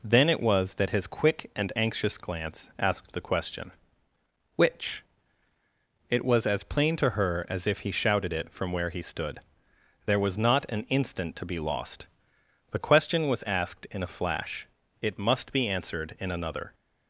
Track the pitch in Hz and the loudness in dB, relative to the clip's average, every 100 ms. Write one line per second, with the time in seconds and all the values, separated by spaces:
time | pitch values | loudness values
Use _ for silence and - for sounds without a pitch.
0 | 107 117 156 160 117 98 95 - 98 104 | 6 6 6 4 4 4 2 0 0 0
1 | - - 156 - - - 98 - 113 - | -2 2 2 2 -10 -4 -2 0 0 0
2 | 104 - - 85 80 - - - 98 - | -4 -4 -6 -6 -6 -8 -18 -2 0 0
3 | - 87 - 87 - - 87 - _ _ | -6 -10 -2 -2 -2 -10 -12 -16 _ _
4 | _ _ _ _ _ - 165 - - - | _ _ _ _ _ 2 2 2 -10 -10
5 | _ _ _ _ _ _ _ _ _ _ | _ _ _ _ _ _ _ _ _ _
6 | _ 120 127 120 107 101 - - 151 165 | _ 0 4 2 4 0 0 0 0 2
7 | 131 110 95 87 - 98 104 98 101 - | 0 2 0 0 -2 -2 -2 -2 -4 0
8 | 110 104 92 82 73 - 92 90 87 87 | 2 2 0 -4 -6 -6 -4 -2 -2 -4
9 | 82 - 78 65 - _ _ _ _ _ | -8 -6 -6 -8 -18 _ _ _ _ _
10 | - 104 98 92 117 135 - 107 - 131 | 0 2 2 2 2 2 0 -6 0 0
11 | 131 - 82 - 90 85 76 67 62 - | 0 -2 -6 -6 -6 -4 -2 -4 -6 -12
12 | - _ _ _ _ _ _ - - 151 | -16 _ _ _ _ _ _ -6 6 6
13 | - 165 151 120 110 92 87 - - 98 | 6 0 2 0 0 -2 -2 -6 -8 -6
14 | 92 - 87 78 - - - _ _ _ | -6 -2 -2 -2 -4 -10 -12 _ _ _
15 | 110 98 104 123 - 135 117 95 - 85 | -4 0 0 0 0 -2 0 -2 -2 -6
16 | 80 - 95 85 82 73 - _ _ _ | -6 -6 -4 -2 -4 -6 -10 _ _ _